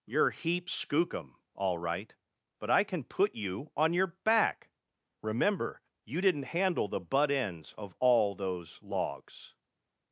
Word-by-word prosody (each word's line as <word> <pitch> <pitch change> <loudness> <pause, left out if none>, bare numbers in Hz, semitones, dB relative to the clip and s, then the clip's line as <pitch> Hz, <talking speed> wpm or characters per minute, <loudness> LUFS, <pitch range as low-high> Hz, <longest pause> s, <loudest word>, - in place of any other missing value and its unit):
You're - - +3
heap 175 +2 -2
skookum, 170 +4 -1 0.2
all 95 -3 0
right, 85 +5 -4 0.5
but - - -6
I - - +6
can 185 -8 -4
put 200 +10 +1
you 105 +7 -5
on 160 +3 +3
your 185 +2 +3
back! 215 +5 +2 0.5
Remember 120 - 0 0.2
you 155 +11 -3
didn't 185 -8 +3
handle 175 - +1
the - - -2
butt 135 - +2
ends 100 - -2
of 100 -4 -9
all 115 -6 +5
those 90 -4 -5
logs!" - - -5
135 Hz, 140 wpm, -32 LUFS, -, 0.5 s, I